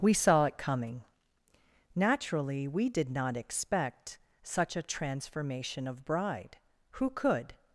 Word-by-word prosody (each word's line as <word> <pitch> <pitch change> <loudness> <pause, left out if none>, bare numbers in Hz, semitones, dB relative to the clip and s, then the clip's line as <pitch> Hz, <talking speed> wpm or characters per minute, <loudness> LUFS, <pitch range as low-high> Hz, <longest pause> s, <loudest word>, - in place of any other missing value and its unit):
We 210 +2 +8
saw 155 -5 +8
it 140 - 0
coming. 125 -3 -3 0.9
Naturally 165 - +2
we 195 - +1
did 160 - 0
not 130 -2 -1
expect 120 - -2 0.3
such 175 0 0
a 170 - -2
transformation 135 -2 -4
of 130 +1 -9
bride: 175 +6 -2 0.3
who 265 0 0
could? 275 +1 0
150 Hz, 125 wpm, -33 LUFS, 130-190 Hz, 0.9 s, We